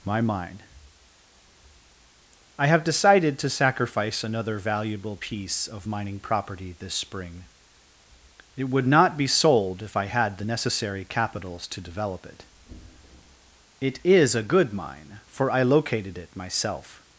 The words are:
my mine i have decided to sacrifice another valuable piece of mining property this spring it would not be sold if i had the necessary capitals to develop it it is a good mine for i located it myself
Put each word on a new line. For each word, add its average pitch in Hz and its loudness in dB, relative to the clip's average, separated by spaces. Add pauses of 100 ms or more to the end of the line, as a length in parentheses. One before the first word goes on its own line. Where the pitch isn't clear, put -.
my 101 0
mine 95 -2 (2000)
i 143 4
have 160 6
decided 165 6
to 143 -2
sacrifice 120 0
another 110 -2
valuable 107 -4
piece - -6
of 104 -10
mining 101 -6
property 95 -4
this 95 -10
spring 90 -8 (1120)
it 131 -4
would 131 2
not 165 6
be 139 0
sold 104 2
if 104 -6
i 98 0
had 107 0
the 101 -8
necessary 107 -4
capitals 95 -4
to - -10
develop 90 -6
it 82 -20 (1400)
it 131 -2
is 170 6
a 113 2
good 127 2
mine 78 -10 (100)
for 135 -2
i 127 2
located 123 2
it 85 -16
myself 92 -6 (140)